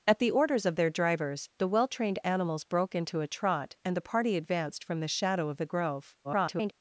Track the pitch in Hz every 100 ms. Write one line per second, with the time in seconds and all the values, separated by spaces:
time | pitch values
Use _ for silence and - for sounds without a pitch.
0 | - 214 240 254 302 254 190 165 165 156
1 | 170 170 147 143 - _ 185 214 254 -
2 | 214 190 180 185 175 156 - 175 185 175
3 | 165 165 151 - 202 160 135 - 185 180
4 | - 226 233 185 156 175 151 - - 165
5 | 156 - 190 190 151 143 156 175 170 139
6 | - _ 277 302 165 180 208 -